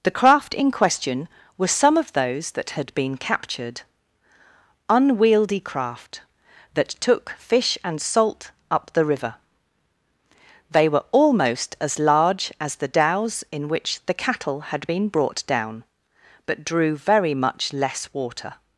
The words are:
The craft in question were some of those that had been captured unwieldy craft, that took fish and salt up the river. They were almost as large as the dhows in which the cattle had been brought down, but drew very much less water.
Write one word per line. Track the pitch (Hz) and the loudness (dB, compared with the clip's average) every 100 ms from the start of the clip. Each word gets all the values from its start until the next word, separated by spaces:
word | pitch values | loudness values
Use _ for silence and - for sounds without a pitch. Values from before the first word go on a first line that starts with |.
The | 190 | -2
craft | - 254 285 - | 4 6 6 2
in | - 277 | -2 0
question | - 185 - - 127 160 _ _ - | 2 0 0 -4 -6 -8 _ _ -4
were | 185 | -2
some | - 285 320 | 4 4 4
of | - | 0
those | 143 127 135 165 | -2 -2 -4 -6
that | - - | -8 -6
had | - 139 | -6 -6
been | - 131 131 | -4 -4 -6
captured | - - - - 120 120 - _ _ _ _ _ _ _ _ _ - | -4 -4 -4 -10 -10 -12 -20 _ _ _ _ _ _ _ _ _ 0
unwieldy | 233 277 220 226 214 208 196 | 4 4 4 4 4 2 -2
craft, | - 143 123 117 - - _ _ _ - _ | -4 -6 -6 -10 -18 -20 _ _ _ -20 _
that | - - | -2 -2
took | - - 240 - - | -2 0 0 -2 -18
fish | - 247 - - | 0 0 2 -4
and | 180 156 | -6 -6
salt | - 233 220 - - _ _ | 0 2 0 -2 -20 _ _
up | 160 - | -4 -2
the | 165 | 0
river. | 151 143 120 - _ _ _ _ _ _ _ _ _ _ - _ _ | 0 -2 -4 -10 _ _ _ _ _ _ _ _ _ _ -20 _ _
They | 151 160 | 2 4
were | 147 - | 2 2
almost | 254 302 226 127 123 - - | 4 4 4 2 -2 -8 -6
as | 151 - | -6 0
large | 151 151 170 190 - - | 2 4 4 0 -8 -8
as | 151 | -10
the | - 139 | -6 0
dhows | 165 151 190 226 - - | 2 2 2 -4 -8 -10
in | 151 147 | -10 -4
which | 160 - - | -4 -4 -8
the | - | -6
cattle | 180 - 233 - 139 | -4 -4 -4 -6 -8
had | - 147 - | -8 -8 -4
been | 170 208 | -4 -2
brought | 165 131 - | 0 -2 -4
down, | - 127 110 110 - _ _ _ _ _ - | -4 -4 -4 -12 -18 _ _ _ _ _ -8
but | - | -6
drew | 151 165 160 151 | -2 0 0 0
very | - 214 170 | 2 2 2
much | 139 131 - - | 0 -2 -2 -8
less | 139 135 - - | -2 -4 -4 -10
water. | 139 123 - - - _ | -8 -8 -10 -16 -18 _